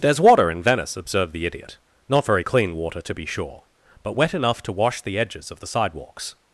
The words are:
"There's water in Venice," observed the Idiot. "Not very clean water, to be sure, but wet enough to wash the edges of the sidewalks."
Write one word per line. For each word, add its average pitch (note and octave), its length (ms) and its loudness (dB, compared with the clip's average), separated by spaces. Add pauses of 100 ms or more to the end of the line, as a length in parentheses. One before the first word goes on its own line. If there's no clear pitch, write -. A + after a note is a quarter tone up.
"There's D3 180 2
water E3+ 300 8
in E2+ 140 -4
Venice," A2+ 340 0
observed F#2 340 -2
the E2 140 -6
Idiot. - 320 -10 (320)
"Not C#3+ 160 2
very F#2+ 180 2
clean F#2 360 0
water, E2 240 -6
to - 140 -8
be D#2+ 100 -10
sure, - 380 -8 (400)
but G#2 100 -8
wet C#3 240 0
enough A#2+ 280 0
to G#2+ 100 -6
wash G#2+ 280 0
the F#2+ 160 -6
edges G#2 360 -6
of D#2+ 80 -18
the - 80 -14
sidewalks." F2 680 -6 (200)